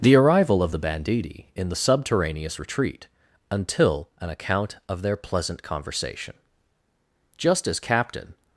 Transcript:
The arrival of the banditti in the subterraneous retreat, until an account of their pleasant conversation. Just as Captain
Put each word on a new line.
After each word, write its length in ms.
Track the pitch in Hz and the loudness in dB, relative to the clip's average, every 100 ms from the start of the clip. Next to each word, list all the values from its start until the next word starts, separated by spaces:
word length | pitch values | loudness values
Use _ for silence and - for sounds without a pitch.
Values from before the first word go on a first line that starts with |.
The 140 | 120 | 8
arrival 480 | 135 139 185 160 95 | 6 6 4 4 2
of 100 | 87 | 2
the 80 | 80 | -2
banditti 680 | 78 78 78 117 - - - - | -4 -4 -2 -4 -4 -12 -14 -6
in 100 | 92 | -4
the 80 | 87 | -2
subterraneous 880 | - 135 135 107 80 78 78 - | 2 2 2 0 0 -4 -8 -8
retreat, 480 | - - 117 - - _ _ _ _ | -8 -4 -4 -4 -20 _ _ _ _
until 600 | 101 92 - 139 73 - _ | -2 -2 4 4 4 -6 _
an 100 | 87 | -8
account 460 | 78 - 98 104 - - | -8 0 0 0 -8 -8
of 140 | 90 | -4
their 140 | 101 104 | -2 -2
pleasant 480 | - 92 85 82 | -2 -2 -2 -8
conversation. 720 | - 76 73 - 65 50 - - _ _ _ _ _ _ _ _ _ - | -6 -6 -6 -6 -6 -8 -14 -16 _ _ _ _ _ _ _ _ _ -2
Just 300 | 160 180 - | 2 2 0
as 140 | 82 | -4
Captain 560 | - 120 120 - - - _ | 2 2 2 -8 -14 -20 _